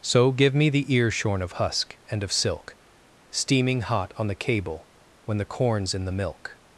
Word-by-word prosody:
So 125 +1 +5
give 140 +1 +4
me 150 +1 +5
the 140 -1 +1
ear 120 -2 +4
shorn 100 -1 -1
of 90 - -6
husk - - -2
and 105 -2 -4
of 95 - -6
silk 85 - 0 0.6
Steaming 130 -2 +2
hot 95 -2 -3
on 110 - -2
the 100 - -4
cable 100 - -3 0.3
when 105 - -3
the 100 - -2
corn's 110 -9 -1
in 95 -1 -5
the 95 - -5
milk. 95 +1 -7
110 Hz, 195 wpm, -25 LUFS, 100-130 Hz, 0.6 s, So